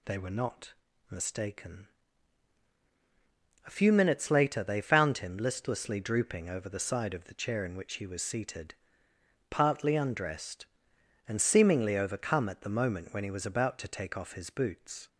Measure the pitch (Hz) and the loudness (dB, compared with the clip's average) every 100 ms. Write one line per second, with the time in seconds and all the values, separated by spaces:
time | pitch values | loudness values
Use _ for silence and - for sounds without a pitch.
0 | - 98 92 101 123 - - - _ _ | -6 -6 -4 -4 -4 -6 -20 -20 _ _
1 | _ - - - 104 - 87 90 98 _ | _ -8 -8 -4 -6 -8 -16 -16 -20 _
2 | _ _ _ _ _ _ _ _ _ _ | _ _ _ _ _ _ _ _ _ _
3 | _ _ _ _ _ _ - - 208 208 | _ _ _ _ _ _ -16 4 6 8
4 | 185 143 - 147 139 - 98 104 - 156 | 6 2 4 4 4 0 -2 -4 4 6
5 | 151 123 90 95 123 - - 110 - 101 | 6 2 -6 -4 -4 -2 -4 -4 -4 -4
6 | 98 117 113 90 85 92 95 98 - 123 | 0 0 0 -6 -6 -8 -8 -8 -2 -2
7 | 107 90 - - - 110 90 92 - - | -2 -6 -12 -8 -4 -2 -4 -6 -10 -10
8 | 98 90 - 117 104 - 80 - _ _ | -8 -6 -6 -6 -8 -12 -14 -18 _ _
9 | _ _ _ _ _ - 151 139 151 151 | _ _ _ _ _ 2 4 4 2 2
10 | 135 113 87 78 - - - _ _ _ | 2 -2 -4 -6 -12 -14 -18 _ _ _
11 | _ _ - 107 - 214 214 147 107 101 | _ _ -6 -2 6 8 8 6 4 0
12 | 98 101 - 156 107 90 101 107 127 92 | 0 -4 0 0 0 -4 -4 0 0 -2
13 | 85 101 98 95 104 104 127 - - - | -6 -6 -6 -6 -4 0 0 -2 -12 -10
14 | 95 - 92 - 90 - 123 85 - - | -8 -8 -10 -12 -10 -4 -4 -4 -14 -16
15 | - | -14